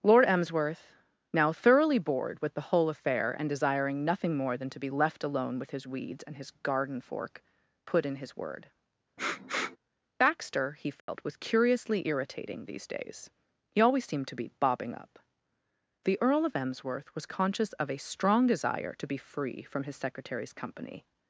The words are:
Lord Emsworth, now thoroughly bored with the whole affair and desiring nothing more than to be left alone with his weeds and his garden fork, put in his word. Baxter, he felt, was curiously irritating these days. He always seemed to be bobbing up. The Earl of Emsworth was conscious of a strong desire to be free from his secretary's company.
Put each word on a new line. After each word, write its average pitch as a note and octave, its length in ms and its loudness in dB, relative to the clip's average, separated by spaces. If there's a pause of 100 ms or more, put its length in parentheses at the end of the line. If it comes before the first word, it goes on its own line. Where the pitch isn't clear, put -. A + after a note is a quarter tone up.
Lord A#3 220 10
Emsworth, E3 680 0 (360)
now D#3+ 220 4
thoroughly C#4 460 6
bored C#3 420 -2
with - 140 -4
the D3 140 -6
whole E3 200 4
affair B2 480 -2
and D3+ 100 -2
desiring C#3 560 0
nothing E3 320 0
more C3 220 -2
than C3+ 140 -6
to - 80 -14
be C#3 100 -6
left C#3+ 340 0
alone B2+ 360 -2
with A#2+ 100 -8
his C3+ 160 -8
weeds C3 380 -8
and D3 140 -12
his C#3+ 120 -12
garden C3+ 520 -4
fork, - 420 -10 (420)
put E3+ 180 2
in C#3 120 -4
his C3+ 200 -12
word. - 340 -10 (1500)
Baxter, D3+ 600 0
he - 120 -6
felt, - 360 -12
was D3+ 100 -6
curiously A3+ 720 2
irritating - 600 -6
these - 200 -10
days. - 440 -10 (400)
He G#3+ 100 4
always B3 240 4
seemed C#3 240 -4
to - 60 -12
be A#2+ 160 -8 (100)
bobbing B2 340 0
up. - 240 -20 (840)
The F#3+ 160 2
Earl D4 240 4
of D4+ 100 -2
Emsworth C3 600 -4
was D3+ 100 -6
conscious G3 480 -2
of C#3+ 180 -4
a C#3 60 -4
strong G#3+ 500 2
desire B2 480 -2
to - 120 -8
be C#3 100 -4
free - 460 -6
from C#3 200 -6
his C#3 140 -10
secretary's B2+ 560 -8
company. - 500 -12 (260)